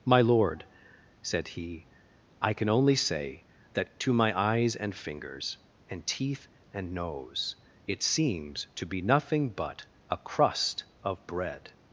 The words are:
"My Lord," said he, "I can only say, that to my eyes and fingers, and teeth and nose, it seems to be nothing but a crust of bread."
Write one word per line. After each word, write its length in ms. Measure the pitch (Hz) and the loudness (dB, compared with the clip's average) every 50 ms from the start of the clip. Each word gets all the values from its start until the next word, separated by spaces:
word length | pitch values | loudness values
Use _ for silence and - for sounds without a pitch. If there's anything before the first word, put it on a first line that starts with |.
| _ | _
"My 160 | 127 127 127 | 6 6 8
Lord," 440 | 120 113 120 113 107 85 78 78 - - - - - - - - - - _ _ | 8 8 6 6 6 4 0 -4 -12 -18 -20 -20 -20 -20 -20 -20 -20 -20 _ _
said 280 | - - - 85 76 - | -6 -2 -2 -2 -2 -4
he, 380 | - - 85 87 85 80 - - - - _ _ _ _ _ _ _ _ | -8 -8 -8 -8 -10 -12 -14 -20 -20 -20 _ _ _ _ _ _ _ _
"I 120 | - 104 107 | -2 -2 0
can 160 | - 107 107 | 0 2 2
only 260 | 107 123 135 139 139 | 4 4 4 4 2
say, 500 | 131 - - 85 76 71 69 67 - - - - - - - - | 2 0 -2 -2 -4 -4 -8 -10 -14 -18 -20 -20 -20 -20 -6 -4
that 280 | 104 95 - _ - | -4 -4 -4 _ -4
to 120 | - 135 | 0 2
my 240 | 123 117 113 110 92 92 | 4 4 4 4 2 2
eyes 360 | 101 107 113 117 120 117 107 | 0 2 2 2 2 0 0
and 200 | - 104 104 92 | -2 -6 -6 -6
fingers, 640 | - - 82 73 73 - 67 69 71 - - - - _ _ _ _ _ - | -8 -10 -10 -10 -10 -10 -12 -12 -10 -10 -10 -12 -12 _ _ _ _ _ -12
and 180 | 98 87 82 | -12 -8 -8
teeth 400 | - - - 135 139 139 - - - _ - - - | -8 -6 -4 -4 -4 -4 -6 -10 -20 _ -20 -20 -10
and 200 | - 101 92 85 | -8 -8 -6 -6
nose, 640 | 90 87 87 82 76 69 65 64 - - - - - - _ - _ - - | -6 -4 -4 -4 -6 -8 -10 -8 -8 -8 -8 -8 -10 -14 _ -20 _ -12 -6
it 160 | - - - | -6 -4 -2
seems 640 | - - - - 160 139 95 80 73 73 71 - - - _ | -2 -2 0 2 2 0 0 -2 -6 -8 -10 -12 -12 -12 _
to 120 | - - | -10 -8
be 140 | 82 95 92 | -6 -6 -2
nothing 500 | 87 104 131 151 - - 156 151 147 123 | 4 4 4 4 4 2 0 0 0 -2
but 360 | 101 - 82 71 - - - - _ _ _ - | -2 -4 -6 -6 -6 -12 -18 -20 _ _ _ -6
a 80 | 87 | -6
crust 680 | - - - - - 147 120 - - - - - - - - _ - | -6 -6 -6 4 4 4 4 4 -2 -4 -4 -4 -8 -14 -16 _ -6
of 220 | - 98 92 - - | -6 -6 -6 -6 -8
bread." 460 | - 87 87 90 82 71 71 - - - _ _ _ | -6 -4 -4 -4 -4 -6 -10 -16 -20 -20 _ _ _